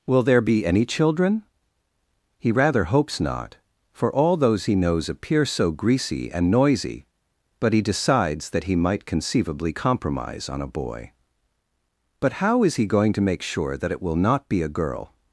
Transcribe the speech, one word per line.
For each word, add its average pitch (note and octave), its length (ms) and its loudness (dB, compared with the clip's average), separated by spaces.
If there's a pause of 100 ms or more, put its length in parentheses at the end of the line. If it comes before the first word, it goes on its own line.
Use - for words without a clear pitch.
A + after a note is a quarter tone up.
Will C3 160 4
there B2 180 6
be G#2+ 240 2
any F#2 200 4
children? F3+ 580 0 (960)
He A#2 120 0
rather B2+ 340 2
hopes C3+ 340 0
not, B1 380 -4 (360)
for - 180 -2
all D#3+ 240 2
those A#2 300 2
he G#2+ 100 2
knows E2+ 340 2
appear D3+ 360 -2
so F#2 260 0
greasy D#2 600 -2
and F2 180 0
noisy, G#2+ 560 0 (540)
but A2 140 2
he A2 80 4
decides G2 680 0
that F#2 140 -4
he F#2 120 0
might F2 300 0
conceivably E2 680 -2
compromise D2+ 760 -4
on C#2 120 -6
a C#2 60 -6
boy. A#1+ 440 -8 (1080)
But C3+ 120 0
how A#3 300 0
is E3+ 140 2
he A2+ 80 2
going G#2 280 2
to G2+ 80 0
make F#2+ 200 0
sure C#2+ 360 -4
that E2+ 140 -4
it - 100 -6
will E2+ 140 -2
not A2 340 0
be F#2 120 0
a D#2 80 -4
girl? D2 440 -6 (200)